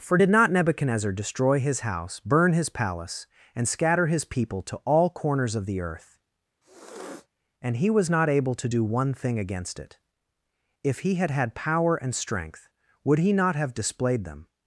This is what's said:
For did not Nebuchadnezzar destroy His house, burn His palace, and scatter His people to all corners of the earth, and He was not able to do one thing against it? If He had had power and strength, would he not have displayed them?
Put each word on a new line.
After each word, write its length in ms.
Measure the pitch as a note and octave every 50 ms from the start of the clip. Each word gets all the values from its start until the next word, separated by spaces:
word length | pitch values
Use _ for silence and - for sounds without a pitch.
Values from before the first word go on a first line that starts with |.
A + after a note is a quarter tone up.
For 160 | - - F3+
did 140 | F3 G3 F#3
not 240 | G3+ A3 A#3 F3+
Nebuchadnezzar 580 | F3+ F#3 E3 E3 D#3 - D3 C3 A2+ A2 G#2 G#2
destroy 480 | F#2+ G2+ G#2 - - - C3 C3 C#3 C#3+
His 220 | B2 D3 C3 -
house, 400 | - A#2 F#2 E2+ E2+ F#2 - -
burn 320 | _ G2+ C3+ D#3+ F3 F3+
His 160 | D#3 E3+ D#3 -
palace, 580 | _ - A#2 G2 F2 E2+ E2+ F2+ - - - _ _ _ _ _ _
and 100 | A#2+ A#2+
scatter 400 | A#2 - - E3 D#3+ E3+ F3 F3
His 180 | D3+ E3+ D#3 -
people 380 | _ - B2+ A2+ - F#2+ F#2+
to 140 | - - - - _
all 260 | B2+ D3 D#3+ F3 F3
corners 460 | _ - - D3 C#3 C#3 B2+ A2+ G#2
of 100 | A2+ F#2+
the 140 | G2+ G2+ F#2
earth, 400 | F2 E2 D#2+ - - - _ _ _ _ _ _ _ _ _ _ _ _ - - - - - - - - - - _ _ _ _ _ _ _ _
and 180 | - B2 A#2
He 120 | A#2 F3+ G#3+
was 220 | A3 G#3+ F#3 D#3
not 180 | E3+ D#3+ D#3+ D3+
able 240 | C#3+ C#3+ C3 B2+
to 160 | B2 - -
do 160 | A#2+ A#2+ A#2
one 320 | A2+ G#2 A2 B2 C3+ C#3 B2+
thing 240 | - - B2+ A#2+ A2
against 400 | G2+ F2+ G2+ F2+ F2 - - -
it? 220 | C#2+ - - _ _ _ _ _ _ _ _ _ _ _ _ _ _ _ _ _
If 160 | - C#3+ C3 -
He 160 | - F#3 G3
had 160 | F3 F#3 D3
had 240 | C3 C#3 B2+ A#2 -
power 400 | - - D#3 D#3+ E3 E3 E3+ E3
and 180 | - C3 B2+
strength, 560 | A#2 - - - A#2 F#2 E2 D#2 - - _ _ _ _ _ _ _ _ _
would 140 | C3 D3 D3+
he 140 | E3+ G3+
not 240 | G3+ G3 F#3 F#3 D#3+
have 180 | D3 D3+ C3 A#2
displayed 480 | A2+ G2+ - - - B2+ B2 B2+ A#2
them? 240 | F#2 E2 D2 D2 D#2 _ _ _ _